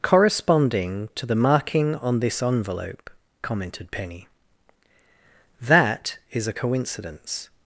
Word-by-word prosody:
"Corresponding 135 - +3
to - - -6
the 115 -2 -1
marking 150 +5 +3
on 125 -4 -1
this 120 0 -1
envelope," 115 -7 -3 0.3
commented 95 -4 -7
Penny. 90 -2 -9 1.3
"That - - +4
is 115 -2 -3
a 110 - -3
coincidence." 125 -10 -5
120 Hz, 100 wpm, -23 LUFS, 100-135 Hz, 1.3 s, That